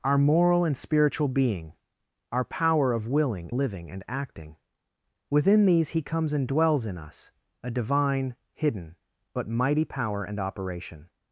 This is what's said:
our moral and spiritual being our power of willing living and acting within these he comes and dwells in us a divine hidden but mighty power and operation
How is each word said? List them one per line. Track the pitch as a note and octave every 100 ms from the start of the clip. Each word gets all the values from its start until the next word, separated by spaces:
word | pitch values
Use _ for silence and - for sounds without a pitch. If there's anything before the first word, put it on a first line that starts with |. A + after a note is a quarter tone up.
our | C3+ C#3
moral | C#3+ D#3+ F3 F3
and | E3+
spiritual | C3+ - D3+ D3+ - C#3+
being | C3 C3 F#2 D#2+ - _ _ _ _ _
our | B2
power | B2+ - E3 D#3+ C3
of | A#2 A2
willing | C#3+ C#3+ F#2+ E2+
living | B2 C#3 F#2+ E2
and | F#2+ -
acting | C3 C#3+ - D#2 D#2 _ _ _ _ _ _ _
within | D3 D3+ G#3+ G3
these | E3+ D#3
he | E3
comes | - E3 D#3
and | D3 B2+
dwells | C#3 D#3+ D3+ A2+
in | F2
us | D2+ - - _ _ _
a | B2+
divine | A#2 A2+ C#3+ C#3+ C3+ C3 - _
hidden | - D3+ A2 D#2+ E2 _ _ _
but | B2+ G#2+
mighty | A#2 C3 D3
power | D#3 - A2+ G2+
and | G2 G#2
operation | G2 - F#2 F2 - D#2 D#2+ _ _